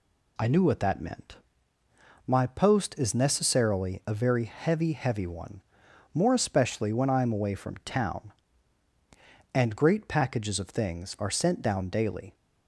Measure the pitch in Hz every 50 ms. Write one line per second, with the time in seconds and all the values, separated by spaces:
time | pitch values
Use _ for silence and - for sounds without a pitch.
0 | _ _ _ _ _ _ _ - 110 117 135 180 190 156 107 - - 95 - -
1 | 82 82 - - - - - - _ _ _ _ _ _ _ _ _ _ _ _
2 | - - - _ _ - 127 127 127 123 _ - 180 208 208 202 - - - -
3 | 135 104 - 117 131 143 - - 160 - - 135 117 110 101 92 95 92 95 95
4 | _ - 110 104 123 123 123 120 113 110 - - - 165 165 156 165 165 151 -
5 | - 127 113 104 92 87 85 82 85 - - 95 _ _ _ _ _ - - -
6 | - _ _ 147 190 240 262 240 - - - 151 127 - - - 113 104 110 117
7 | 135 135 131 131 127 120 110 101 104 101 98 - - 101 95 - _ - - 135
8 | 113 82 - - - 104 - _ _ _ _ _ _ _ _ _ _ _ _ _
9 | _ _ - _ - - - - _ _ - 135 123 113 107 - 143 160 202 214
10 | - - - 156 135 - - 120 104 107 98 98 95 - - - 110 90 85 85
11 | 90 - - - 104 95 - - - 170 180 - - 117 101 95 92 90 - 107
12 | 113 104 98 - - 95 _ _ _ _ _ _ _